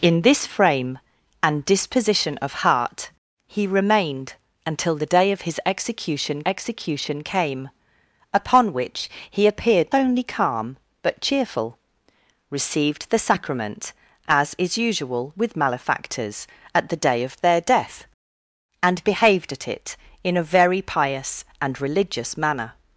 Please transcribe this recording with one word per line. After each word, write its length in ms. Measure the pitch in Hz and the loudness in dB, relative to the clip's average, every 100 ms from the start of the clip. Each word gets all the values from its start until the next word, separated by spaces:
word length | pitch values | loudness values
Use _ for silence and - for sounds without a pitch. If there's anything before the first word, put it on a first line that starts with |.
In 200 | 175 170 | 4 6
this 260 | 214 285 - | 4 4 0
frame 500 | - 185 139 127 131 _ _ _ _ | 2 4 4 -4 -10 _ _ _ _
and 200 | 165 151 | -2 0
disposition 760 | 139 196 - 254 214 196 160 143 | 0 0 2 0 2 0 -2 -6
of 260 | 139 - | -8 0
heart 460 | 180 131 120 - - _ _ _ _ | 2 2 0 -8 -16 _ _ _ _
he 200 | - 202 | -4 0
remained 680 | 196 202 214 165 135 135 - _ _ | 0 2 2 2 -6 -12 -18 _ _
until 300 | - 151 170 | -8 -4 -2
the 160 | 151 151 | -2 2
day 200 | 180 196 | 4 4
of 100 | 196 | 0
his 200 | 175 - | -6 -4
execution 800 | 185 196 - 226 - 143 - 147 | -4 -4 -6 -6 -6 -4 -4 -4
execution 800 | 160 190 - 226 - 143 - 147 | -4 -4 -8 -8 -6 -6 -4 -8
came, 460 | 151 196 156 131 131 _ _ _ _ _ _ | -4 -2 -2 -4 -10 _ _ _ _ _ _
upon 400 | - - 254 226 | -2 4 4 4
which 380 | 127 127 - - - - | -2 -4 -6 -12 -14 -8
he 180 | - 208 | 2 2
appeared 460 | 208 233 196 156 | 4 4 4 4
only 300 | 269 262 247 | 2 2 0
calm 540 | 247 - 175 113 113 135 _ _ | -2 -2 0 0 -6 -10 _ _
but 180 | 175 - | -4 -4
cheerful, 560 | - 277 247 - 113 - _ _ _ _ _ _ _ | -2 0 0 -4 -6 -8 _ _ _ _ _ _ _
received 580 | 143 - 156 147 147 - | -6 -4 0 0 -2 -2
the 80 | 226 | -2
Sacrament 760 | - 196 - 131 107 - - _ _ _ - | 2 0 0 -6 -6 -8 -14 _ _ _ 2
as 260 | 147 147 - | 2 2 -2
is 180 | 175 226 | -4 0
usual 560 | 233 208 131 123 135 | -2 -2 -4 -4 -4
with 220 | 190 226 160 | -4 -4 0
malefactors 920 | 139 123 - 139 - - 107 - - - - | -2 0 -4 -4 -6 -6 -6 -8 -16 -20 -4
at 140 | - 165 | -4 -2
the 80 | 160 | -2
day 260 | 147 120 | 0 0
of 180 | 131 - | -4 0
their 180 | 175 170 | 2 2
death, 460 | 170 240 - - - _ _ _ _ _ _ _ | 2 0 0 -14 -20 _ _ _ _ _ _ _
and 200 | 180 180 | 0 2
behaved 500 | - 190 226 190 - | -2 4 4 4 -2
at 140 | 135 - | -10 -8
it 300 | - - - - - | -8 -10 -16 -20 -8
in 140 | 185 175 | -2 -2
a 60 | |
very 400 | 156 180 180 190 | 2 4 4 2
pious 640 | - 165 139 135 135 - - _ | -2 0 0 -2 -8 -12 -16 _
and 180 | 143 127 | -6 -2
religious 560 | 139 170 196 - 117 - | -2 0 -2 -4 -6 -2
manner. 380 | 151 135 110 - _ | -2 -2 -8 -14 _